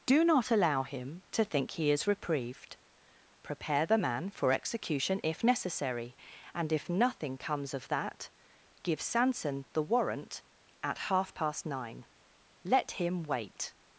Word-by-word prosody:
Do 285 Hz, +5 st, +7 dB
not 295 Hz, -7 st, +5 dB
allow 165 Hz, -11 st, +4 dB
him 135 Hz, +6 st, -8 dB
to 220 Hz, -, +3 dB
think 145 Hz, -9 st, -1 dB
he 150 Hz, -3 st, +2 dB
is 145 Hz, +6 st, +1 dB
reprieved; 155 Hz, -11 st, -2 dB, 0.7 s
prepare 150 Hz, +1 st, 0 dB
the 220 Hz, +6 st, +5 dB
man 170 Hz, -, -1 dB
for 130 Hz, -, +2 dB
execution 170 Hz, -, 0 dB
if 160 Hz, +7 st, -1 dB
necessary; 135 Hz, -, +1 dB, 0.4 s
and 165 Hz, -2 st, -2 dB
if 155 Hz, -2 st, 0 dB
nothing 175 Hz, -, +1 dB
comes 140 Hz, 0 st, -4 dB
of 135 Hz, -, -6 dB
that, -, -, -3 dB, 0.5 s
give 165 Hz, -3 st, -1 dB
Sanson 195 Hz, -, +1 dB
the 155 Hz, -, +2 dB
warrant 240 Hz, +11 st, 0 dB, 0.4 s
at -, -, -2 dB
half 190 Hz, 0 st, +2 dB
past 155 Hz, -2 st, -2 dB
nine. 130 Hz, -6 st, -6 dB, 0.6 s
Let -, -, +3 dB
him 175 Hz, 0 st, -1 dB
wait!" 125 Hz, -, -4 dB
155 Hz, 140 wpm, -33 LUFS, 135-200 Hz, 0.7 s, Do